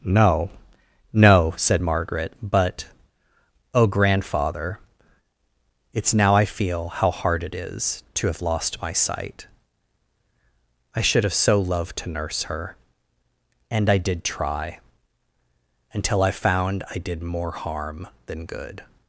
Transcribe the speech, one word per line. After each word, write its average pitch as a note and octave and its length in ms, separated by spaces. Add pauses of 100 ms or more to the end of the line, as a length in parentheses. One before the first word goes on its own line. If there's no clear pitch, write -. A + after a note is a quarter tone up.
"No, F#2 460 (640)
no," G2 440
said - 240
Margaret. E2 600
"But, G2 460 (840)
oh! A#2+ 120
grandfather; F#2+ 920 (1120)
it's - 220
now G2+ 220
I G#2 100
feel F2 420
how F2+ 220
hard E2+ 340
it E2 100
is - 500 (100)
to - 140
have E2 140
lost E2 400
my E2+ 100
sight. - 560 (1500)
I A#2+ 60
should A2+ 220
have G2 100
so G#2 260
loved F2 380
to - 120
nurse D#2 340
her; E2 320 (960)
and G#2+ 200
I G2+ 80
did F2 260
try, D2+ 560 (1120)
until G2+ 300
I F#2+ 100
found F#2 580
I - 80
did E2+ 240
more E2+ 300
harm D#2 560 (180)
than D#2+ 200
good. - 380 (240)